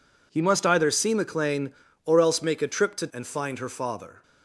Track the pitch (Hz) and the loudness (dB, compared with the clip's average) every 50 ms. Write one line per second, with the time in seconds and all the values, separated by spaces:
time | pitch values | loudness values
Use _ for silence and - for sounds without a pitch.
0 | _ _ _ _ _ _ _ 156 165 190 196 190 - 170 175 170 160 147 135 - | _ _ _ _ _ _ _ 0 2 2 2 4 4 4 4 4 4 2 2 0
1 | - 214 226 208 180 - - 160 151 147 143 143 139 135 - _ _ _ _ _ | 0 0 0 0 -2 -2 -2 -2 -2 -2 -2 -2 -4 -6 -8 _ _ _ _ _
2 | _ 156 160 165 165 165 156 - 156 160 151 - 147 135 - - 202 202 - - | _ 4 6 6 6 4 2 0 -2 -2 -2 -2 -4 -4 0 0 0 0 0 -8
3 | 170 147 - 123 123 - - 147 143 139 131 117 127 123 - - 131 123 110 95 | -10 -8 -8 -12 -12 -8 -8 -6 -6 -6 -6 -8 -8 -10 -6 -6 -6 -6 -6 -8
4 | 92 82 - - _ _ _ _ | -12 -18 -20 -20 _ _ _ _